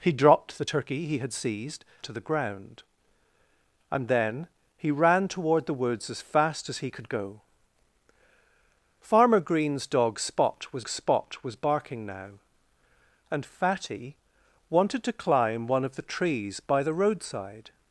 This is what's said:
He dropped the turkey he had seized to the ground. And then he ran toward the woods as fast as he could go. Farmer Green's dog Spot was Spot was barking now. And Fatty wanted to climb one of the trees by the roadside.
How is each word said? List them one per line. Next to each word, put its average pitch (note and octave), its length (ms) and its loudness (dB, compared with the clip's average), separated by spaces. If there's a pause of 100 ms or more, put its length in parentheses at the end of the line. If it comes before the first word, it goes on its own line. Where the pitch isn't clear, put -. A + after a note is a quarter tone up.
He F3+ 100 4
dropped D3 460 6
the D3 80 -4
turkey C#3+ 420 -4
he D3+ 140 -2
had A#2 140 -6
seized A2+ 520 -6 (180)
to - 100 -14
the G#2+ 80 -8
ground. G#2 640 -6 (1080)
And B2+ 160 -4
then A#2+ 380 0 (320)
he D#3 120 0
ran E3+ 380 4
toward D#3+ 380 0
the D#3 80 -2
woods B2 360 -2
as A#2 120 -10
fast D3+ 480 0
as C3 80 -8
he C3+ 120 -6
could A2+ 180 -16
go. G#2 320 -6 (1600)
Farmer A3+ 380 6
Green's D3+ 480 0
dog A#2 320 2
Spot - 540 -2
was A#2+ 160 -8
Spot - 560 0
was A#2+ 120 -8
barking C#3+ 520 -4
now. G2 320 -14 (920)
And C#3+ 140 -4
Fatty C#3+ 680 -6 (560)
wanted F#3+ 320 2
to A#3+ 100 -2
climb A#2 540 0
one C3 180 0
of B2+ 120 -8
the - 60 -10
trees A2+ 580 -4
by C#3 220 0
the D#3 120 -2
roadside. A2+ 760 -4 (200)